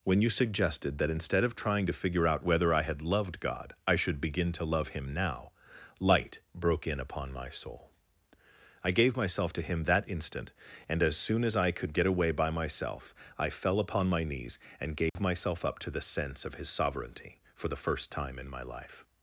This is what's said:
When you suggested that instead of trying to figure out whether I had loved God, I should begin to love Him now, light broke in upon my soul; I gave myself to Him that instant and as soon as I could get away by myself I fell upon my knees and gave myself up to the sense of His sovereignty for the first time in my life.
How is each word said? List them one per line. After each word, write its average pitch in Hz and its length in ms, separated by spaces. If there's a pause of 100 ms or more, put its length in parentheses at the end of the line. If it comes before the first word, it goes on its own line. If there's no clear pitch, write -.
When 98 200
you 113 80
suggested 85 640
that 78 140
instead 92 320
of 120 120
trying 104 300
to 85 80
figure 87 340
out 78 160
whether 85 300
I 78 80
had 73 220
loved 95 360
God, - 360 (120)
I 87 80
should 82 240
begin 82 340
to 85 120
love 78 240
Him 69 240
now, 78 380 (480)
light 92 400 (160)
broke 85 320
in 73 120
upon 67 320
my 64 200
soul; - 400 (920)
I 90 60
gave 113 260
myself 95 380
to 90 80
Him 82 220
that 87 260
instant 78 440 (360)
and 85 140
as 78 140
soon 113 260
as 110 120
I 92 140
could 87 240
get 85 140
away 90 240
by 78 180
myself 76 640 (240)
I 76 140
fell 98 280
upon 95 300
my 85 140
knees 65 340 (220)
and 78 180
gave 82 240
myself 90 420
up - 220
to - 60
the 73 100
sense - 440
of - 100
His - 140
sovereignty 67 680 (140)
for - 140
the 71 160
first - 280
time 67 300
in 65 100
my 64 140
life. 62 420 (180)